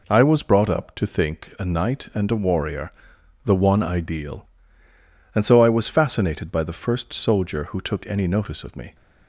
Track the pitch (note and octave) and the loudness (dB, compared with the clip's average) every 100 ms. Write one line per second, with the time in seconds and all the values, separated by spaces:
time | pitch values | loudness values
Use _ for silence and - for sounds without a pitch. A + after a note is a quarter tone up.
0 | _ G#2+ C#3+ D#3 - G2+ G#2+ E2+ - - | _ 4 4 2 4 2 2 -2 -6 -6
1 | G#2 - D#2 D#2+ - - F#2 E2 F2 D2+ | -4 0 -2 -4 -14 -8 -4 -2 -2 -4
2 | - G#2+ G2+ A2+ F#2+ E2+ D2+ C#2+ D2+ _ | -6 -4 -2 0 0 0 -2 -6 -10 _
3 | - _ _ _ - F#2+ G2 G2+ F2 F2 | -20 _ _ _ 0 2 4 2 0 -4
4 | D#2+ D#2+ D2 - - _ _ _ _ _ | -4 -8 -8 -12 -16 _ _ _ _ _
5 | _ _ _ A2 G#2+ A#2+ A#2 A2+ - - | _ _ _ -4 4 6 6 2 0 0
6 | D3+ - F#2 D#2 D#2+ E2+ D#2+ E2 - A#2 | 0 0 -2 -2 -4 -4 -4 -6 -4 -4
7 | - - - G#2 F2+ D2+ D2 F#2 - G2+ | -6 -4 0 0 0 -6 -6 -6 -6 -8
8 | - G2+ F#2 G2+ G2+ D2 - - A#1+ _ | -4 -2 0 -2 -4 -10 -10 -14 -16 _
9 | _ _ | _ _